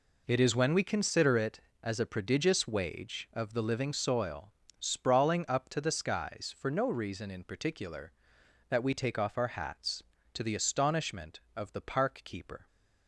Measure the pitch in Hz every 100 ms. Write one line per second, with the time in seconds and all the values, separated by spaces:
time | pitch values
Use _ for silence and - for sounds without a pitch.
0 | _ _ - 120 127 113 127 175 - 208
1 | 196 170 147 120 110 - _ _ 113 110
2 | 110 113 98 139 175 190 - 104 87 -
3 | 101 - - 117 110 113 110 117 139 -
4 | - 120 92 73 95 _ - _ - -
5 | 131 127 151 175 170 131 - - 151 -
6 | - 95 76 - - - 135 156 254 135
7 | 104 95 104 92 - - 156 - 92 76
8 | 73 _ _ _ _ _ _ 123 131 135
9 | 123 113 107 - 120 - 80 - - -
10 | - _ _ - 110 101 - - 139 160
11 | - 95 80 - _ - 104 104 - 131
12 | 135 - - 90 - - - _ _ _